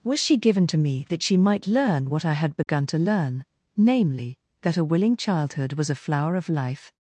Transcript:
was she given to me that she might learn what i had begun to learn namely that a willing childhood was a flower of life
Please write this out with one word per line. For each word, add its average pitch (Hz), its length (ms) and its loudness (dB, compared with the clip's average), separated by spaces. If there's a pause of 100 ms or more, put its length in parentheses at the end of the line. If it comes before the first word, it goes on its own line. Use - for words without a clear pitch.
was 269 160 -2
she - 160 2
given 202 300 4
to 160 140 0
me 139 300 0
that 170 120 -4
she 196 160 2
might 196 300 2
learn 196 420 0
what 151 160 -2
i 160 80 0
had 147 240 -2
begun 143 300 -2
to 160 100 -4
learn 156 480 -2 (300)
namely 170 640 2 (240)
that 170 160 0
a 170 80 0
willing 190 320 2
childhood 147 560 -2
was 143 160 -4
a 143 60 -2
flower 156 420 -2
of 175 100 -6
life 139 460 -6 (160)